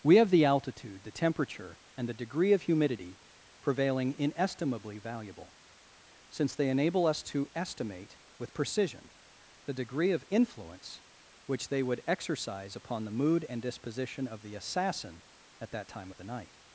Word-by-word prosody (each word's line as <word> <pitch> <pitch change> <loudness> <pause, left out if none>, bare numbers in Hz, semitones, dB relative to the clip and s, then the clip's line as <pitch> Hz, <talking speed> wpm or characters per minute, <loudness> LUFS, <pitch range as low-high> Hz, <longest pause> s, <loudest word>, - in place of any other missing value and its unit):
We 155 - +11
have 225 -3 +9
the 170 -4 +9
altitude, 130 -8 0
the 110 - -12
temperature, 165 +6 -2 0.2
and 120 -2 -4
the - - -3
degree 140 - +3
of 195 - +4
humidity 125 - +1 0.4
prevailing 135 -1 +1
inestimably 145 - -1
valuable, 110 -3 -11 0.7
since 145 -3 -1
they 145 -3 +2
enable 165 +7 +4
us 155 -1 +2
to 140 -1 -3
estimate 105 - -6 0.2
with - - -9
precision - - -1 0.6
the 140 - -4
degree 130 +8 0
of 170 - 0
influence 195 - 0 0.4
which 135 -3 -2
they 135 -1 +1
would 125 -1 -1
exercise 95 0 -2
upon 115 -3 -6
the 105 - -7
mood 155 +8 +2
and 120 -2 -6
disposition 125 +2 -5
of 110 -3 -11
the 105 -1 -11
assassin 105 - -3 0.4
at - - -10
that - - -7
time 95 - -12
of 95 - -14
the - - -17
night." 120 +3 -10
130 Hz, 160 wpm, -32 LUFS, 110-155 Hz, 0.7 s, We